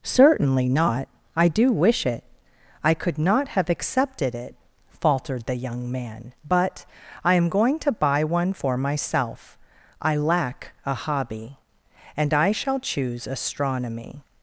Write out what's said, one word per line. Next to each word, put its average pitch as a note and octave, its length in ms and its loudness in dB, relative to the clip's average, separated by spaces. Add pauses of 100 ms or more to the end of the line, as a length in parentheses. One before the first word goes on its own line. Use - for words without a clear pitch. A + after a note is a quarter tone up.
'Certainly C#3 640 4
not. C3+ 400 0 (280)
I E3+ 120 4
do A3+ 240 4
wish F#3+ 340 2
it. A#2+ 180 -4 (600)
I D#3+ 100 4
could D#3+ 240 -2
not G#3 320 2
have F#3 200 0
accepted F3 640 -2
it,' A#2+ 220 -10 (440)
faltered C3 460 0
the B2+ 100 -2
young B2 360 -6
man. A#2+ 420 -8 (100)
'But F3+ 420 0 (380)
I F3+ 120 4
am E3+ 140 4
going A#3+ 300 2
to D4 120 0
buy D3+ 320 2
one F3 300 0
for C3 260 -2
myself. C3+ 800 -4 (440)
I D#3 140 0
lack D3+ 560 -2 (140)
a C#3 100 -2
hobby, B2+ 640 -6 (580)
and D3 180 0
I D#3+ 200 2
shall C4+ 260 -4
choose B2 480 -4
astronomy. B2+ 960 -6 (200)